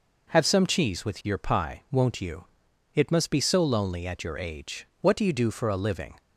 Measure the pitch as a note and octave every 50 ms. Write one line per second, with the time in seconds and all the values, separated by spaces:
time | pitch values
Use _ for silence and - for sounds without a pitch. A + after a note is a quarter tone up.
0 | _ _ _ _ _ _ - E3 D3+ - - F#3+ F#3+ - - - D#3+ G#2+ F2 -
1 | - A2 F#2+ - - G2+ G2 - - - A#2+ G2 E2 C#2+ C2 - _ _ C3+ C3
2 | B2+ B2 - - F#2+ F2 D2+ F2 F2 _ _ _ _ _ _ _ _ _ _ D3+
3 | C#3+ - E3+ E3+ D#3 - - C#3+ - - - F#3 E3+ D3 A#2+ G#2+ G2+ F#2+ F2 F2
4 | F2 F2+ F2 - - F2 D2+ - F2+ E2+ D#2 D2 C#2 - - - - _ _ _
5 | - F3 G#3 - A3 F#3+ D3+ B2 A#2+ A2 - - B2 A2 G2 F#2 F#2+ A2 F#2+ -
6 | D2 A1 - - _ _ _